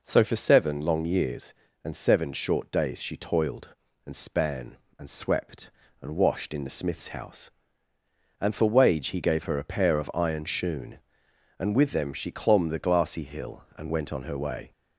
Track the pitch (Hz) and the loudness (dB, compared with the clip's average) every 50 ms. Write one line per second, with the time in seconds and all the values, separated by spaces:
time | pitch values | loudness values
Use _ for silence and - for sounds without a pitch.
0 | _ - - 120 110 - 117 - - - 143 127 85 78 73 73 76 82 80 80 | _ 4 4 4 4 4 0 -2 4 6 6 6 6 4 -2 -2 0 0 0 0
1 | 80 82 92 95 76 64 60 58 - - - _ _ _ _ _ _ 82 82 - | 0 0 2 2 0 0 -2 -8 -12 -16 -20 _ _ _ _ _ _ -8 -6 0
2 | - 123 110 85 82 71 69 - - - 85 73 - _ - 85 78 67 62 - | 4 4 4 4 2 -4 -2 -4 0 0 0 0 0 _ 0 0 0 0 -2 -6
3 | - - 76 - - - - 82 78 71 58 57 - - - _ _ _ _ _ | -6 -8 -6 -8 -4 0 2 2 2 0 -2 -8 -14 -18 -20 _ _ _ _ _
4 | _ 73 69 - - - _ 87 80 76 71 65 60 55 55 _ _ _ _ - | _ -10 -8 -8 -8 -2 _ 0 0 0 -2 -6 -10 -12 -16 _ _ _ _ -16
5 | 73 69 - - - - 87 - - - - - - - _ _ _ _ _ _ | -14 -12 -10 -8 -2 -2 -2 -2 -2 -8 -20 -20 -20 -20 _ _ _ _ _ _
6 | 65 71 78 87 98 82 - - - - 76 73 69 67 - - 85 85 82 - | -10 -8 0 2 2 2 2 0 -8 -8 -6 -6 -6 -6 -6 -4 -4 -4 -4 -4
7 | - - - 65 53 - - - - - _ _ _ _ _ _ _ _ _ _ | -8 -10 -8 -10 -12 -12 -12 -14 -16 -16 _ _ _ _ _ _ _ _ _ _
8 | _ _ _ _ _ _ _ _ 98 104 107 - 113 107 110 127 131 110 85 78 | _ _ _ _ _ _ _ _ 0 0 2 4 2 6 6 6 6 6 4 2
9 | 67 - - 90 78 85 80 80 - - 78 71 71 - - 101 95 87 78 76 | 0 -2 -4 0 0 2 0 2 0 -2 -4 -4 -4 -4 -2 2 4 4 4 2
10 | 76 - - 85 85 82 80 78 78 - - - - 90 80 67 60 57 57 - | 0 -2 -2 -2 0 0 -2 -4 -4 -4 -4 -2 -2 -2 -4 -4 -8 -10 -14 -18
11 | _ _ _ _ _ _ _ _ _ _ _ _ 87 104 104 123 147 - - 80 | _ _ _ _ _ _ _ _ _ _ _ _ -2 0 2 2 2 2 2 -2
12 | 71 71 67 - - 90 - - - 110 107 98 85 80 78 78 - 90 90 87 | -2 -2 -6 -6 -8 -8 -8 -2 4 4 4 6 4 0 -2 -2 0 2 2 4
13 | 80 - - 82 73 69 69 73 62 58 55 - - _ _ - 78 78 80 80 | 2 0 -4 -8 -8 -8 -8 -8 -8 -8 -10 -14 -20 _ _ -12 -6 -2 -2 -2
14 | 76 73 80 67 65 73 73 69 71 71 64 55 57 - _ _ _ _ _ | -2 -4 -6 -6 -6 -6 -6 -4 -4 -4 -6 -8 -10 -14 _ _ _ _ _